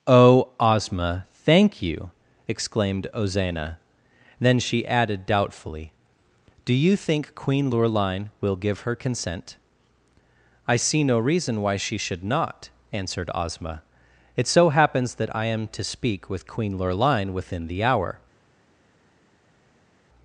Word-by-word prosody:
"Oh, 125 0 +9
Ozma, 95 -5 +1 0.2
thank 190 - +6
you!" 90 +2 -5 0.4
exclaimed 95 -3 -2
Ozana. 90 -7 -3 0.6
then 125 0 +5
she 120 -1 -1
added 110 -6 0
doubtfully, 80 -6 -3 0.7
"Do 125 - +1
you 165 +10 +4
think 160 -7 -2
Queen 140 0 -1
Lurline 105 -4 0
will 100 -1 0
give 100 +1 -3
her 120 0 -3
consent?" 125 -1 -6 1.1
"I 120 - +4
see 120 +7 +2
no 125 -5 +3
reason 135 -3 0
why 100 -1 0
she 105 +3 -3
should 95 -2 -5
not," 100 - -3 0.2
answered 90 -2 -5
Ozma. 80 -1 -6 0.5
"It 125 - 0
so 175 +3 +7
happens 140 -6 +3
that 110 - -5
I 110 0 -2
am 110 -1 -3
to 110 - -9
speak 100 -2 -4
with - - -8
Queen 105 -4 -5
Lurline 95 +2 +1
within 90 -2 -7
the 90 +6 -5
hour. 130 0 0
110 Hz, 125 wpm, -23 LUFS, 95-125 Hz, 1.1 s, Oh